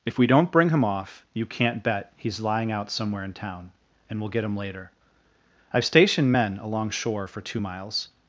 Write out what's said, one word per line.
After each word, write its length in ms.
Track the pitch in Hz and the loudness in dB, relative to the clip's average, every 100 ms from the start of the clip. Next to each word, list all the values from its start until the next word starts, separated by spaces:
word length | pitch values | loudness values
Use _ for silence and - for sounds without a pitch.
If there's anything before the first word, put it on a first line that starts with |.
If 120 | - - | -4 2
we 100 | 123 | 6
don't 240 | 135 175 | 6 6
bring 180 | 165 170 | 4 4
him 140 | 156 | 2
off 400 | 110 98 95 - _ | 2 0 -6 -16 _
you 120 | 110 | -6
can't 380 | 110 - 120 117 | -6 0 0 0
bet 260 | 117 101 - _ | -2 -2 -6 _
he's 240 | 117 104 | -6 -4
lying 300 | 107 110 113 | -2 0 0
out 200 | 104 104 | -4 -4
somewhere 320 | - 107 101 | -4 -4 -4
in 100 | 98 | -8
town 360 | 92 104 90 90 _ _ _ _ | -8 -10 -10 -14 _ _ _ _
and 100 | 107 | -6
we'll 100 | 107 | -4
get 140 | 113 | -2
him 140 | 107 101 | -2 -4
later. 340 | 101 95 92 _ _ _ _ _ _ _ _ | -6 -10 -16 _ _ _ _ _ _ _ _
I've 120 | - | 0
stationed 500 | 151 160 202 - 135 | 4 4 6 4 4
men 280 | 123 107 98 | 4 2 -2
along 280 | 110 110 110 | -4 -4 -4
shore 380 | - 120 107 95 | -4 -4 -4 -6
for 140 | 107 | -10
two 180 | - 117 | -8 -6
miles." 520 | 98 92 98 - - _ | -6 -8 -6 -8 -8 _